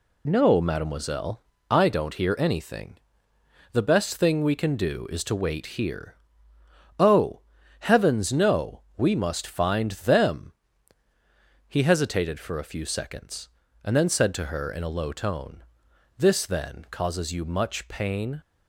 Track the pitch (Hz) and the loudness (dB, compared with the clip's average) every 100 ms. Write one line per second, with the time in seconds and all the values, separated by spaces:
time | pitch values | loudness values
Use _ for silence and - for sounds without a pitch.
0 | _ _ 143 214 277 95 85 78 78 73 | _ _ -2 4 6 6 2 -2 -4 -6
1 | - 71 90 113 _ _ _ 139 185 80 | -6 -6 -6 -8 _ _ _ 4 4 0
2 | 76 - 92 101 160 87 - 55 50 - | -4 -2 0 0 0 -2 -6 -12 -12 -20
3 | _ _ _ _ _ _ - 120 107 180 | _ _ _ _ _ _ -2 -2 4 2
4 | - - 170 156 147 143 160 131 87 67 | 2 0 2 4 2 2 0 0 -2 -2
5 | 58 85 - 101 90 78 - - 98 52 | -6 -6 -4 -2 0 -2 -6 -4 -4 -4
6 | - _ _ _ _ - _ - _ - | -12 _ _ _ _ -20 _ -20 _ 4
7 | 202 196 82 - _ _ _ _ - 233 | 6 6 4 -6 _ _ _ _ 4 6
8 | 190 117 95 135 208 98 57 - _ - | 6 2 0 2 2 2 -2 -12 _ 0
9 | 143 190 87 - - - 87 104 110 - | 0 2 -2 -4 -8 -2 0 2 -2 -4
10 | - 185 180 71 50 _ _ _ _ _ | 2 4 2 -2 -12 _ _ _ _ _
11 | _ _ _ _ _ _ _ 143 139 170 | _ _ _ _ _ _ _ 0 2 2
12 | 147 98 85 78 - 78 73 82 80 - | 2 -2 -2 -6 -8 -8 -6 -8 -6 -6
13 | - - - - - _ _ _ - 127 | -8 -14 -14 -16 -16 _ _ _ -2 0
14 | 170 - 104 92 76 78 71 64 82 85 | 0 2 0 0 -6 -6 -6 -6 -6 -4
15 | 76 - 107 82 - - - _ _ _ | -6 -6 -6 -6 -10 -16 -20 _ _ _
16 | _ - 175 190 - 85 69 71 - - | _ 2 2 2 -2 -4 -4 -14 -16 -4
17 | 87 87 82 87 82 90 113 - - - | -4 -2 -6 -6 -4 -2 -2 -4 -12 -6
18 | 101 98 113 147 _ _ | -4 -4 -6 -10 _ _